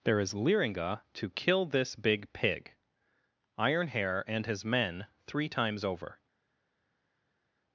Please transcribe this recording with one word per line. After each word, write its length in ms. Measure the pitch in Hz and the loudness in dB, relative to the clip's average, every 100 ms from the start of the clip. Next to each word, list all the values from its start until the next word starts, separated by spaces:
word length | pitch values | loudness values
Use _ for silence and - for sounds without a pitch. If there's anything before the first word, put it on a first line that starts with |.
There 160 | - 107 | 4 2
is 140 | 98 | 2
liringa 680 | 104 127 214 131 92 85 107 _ | 0 2 2 0 -2 -2 -4 _
to 160 | - 101 | -8 -8
kill 380 | - - 185 175 | 0 2 2 2
this 280 | 135 127 | 0 0
big 380 | - 110 107 101 | 0 2 2 -2
pig, 400 | - 107 82 - _ _ _ _ _ _ _ _ | 0 0 0 -8 _ _ _ _ _ _ _ _
Iron 320 | - 117 160 170 | 0 2 2 0
Hair, 360 | 120 98 92 - | -2 0 -2 -2
and 200 | 110 110 | -4 -2
his 180 | 101 | -4
men 400 | 110 123 101 87 101 _ - | 0 0 0 -4 -10 _ -8
three 200 | 143 151 | -4 -4
times 380 | - 113 104 | -2 -2 0
over. 360 | 101 87 78 - _ _ _ _ _ _ _ _ _ _ _ _ _ _ _ | -4 -4 -8 -14 _ _ _ _ _ _ _ _ _ _ _ _ _ _ _